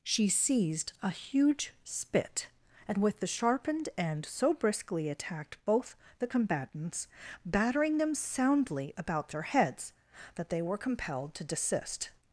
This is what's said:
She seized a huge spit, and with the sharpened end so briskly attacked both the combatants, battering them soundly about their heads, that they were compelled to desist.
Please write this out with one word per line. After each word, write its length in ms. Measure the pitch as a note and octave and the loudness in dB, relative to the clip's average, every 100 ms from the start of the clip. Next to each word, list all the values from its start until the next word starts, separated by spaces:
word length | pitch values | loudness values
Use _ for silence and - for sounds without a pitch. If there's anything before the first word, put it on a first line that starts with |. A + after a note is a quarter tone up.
She 260 | - - G#3 | -2 2 4
seized 640 | - - B3+ E3+ D#3+ - - | 4 4 4 2 0 -6 -4
a 80 | G3 | -6
huge 600 | - - C4+ C#4+ C#4+ - - | -4 0 6 6 4 -4 -8
spit, 640 | - - - - - - - _ _ - - | -10 -8 2 2 2 -8 -10 _ _ -16 -4
and 100 | G3+ | 2
with 220 | G#3 - | 2 2
the 80 | F#3 | -6
sharpened 640 | - A#3 C4 - D#4 D#4 - | 0 2 2 0 -4 -4 -2
end 280 | E3+ D3+ | -2 -2
so 280 | D3+ - C4+ | -6 0 0
briskly 560 | E4 G#3+ G#3+ - E3 D3+ | 2 0 0 -4 -4 -2
attacked 540 | C#3+ - D#3+ D3+ - | -4 -6 -8 -10 -6
both 300 | - A3+ - - - - | 2 2 0 -18 -20 -8
the 80 | A#3+ | -2
combatants, 800 | B3 A3 D3+ C3 D3+ E3 - - - - - | 0 2 0 -2 -8 -6 -8 -10 -14 -16 -12
battering 520 | F3 G3+ A3+ C#4 D#4 D#4 | -2 0 2 2 2 2
them 180 | D#4 | 2
soundly 760 | D4 - - C4 C#4+ C4 C#3 C#3+ - | 0 -4 2 4 4 2 -2 -4 -6
about 320 | E3 D#3 - | -2 -2 -2
their 140 | D#3 | -6
heads, 500 | D#3+ C#4 E3 - - _ _ - - | 0 4 2 0 -14 _ _ -20 -14
that 140 | - E3+ | -8 -4
they 120 | E3+ | -2
were 160 | E3+ G#3 | -2 -2
compelled 580 | C4 A#3+ - C3+ C#3+ | -2 -2 -2 -4 -6
to 80 | - | -10
desist. 680 | D3+ D3+ - E3+ - - - - _ | -6 -2 0 -2 -2 -10 -10 -12 _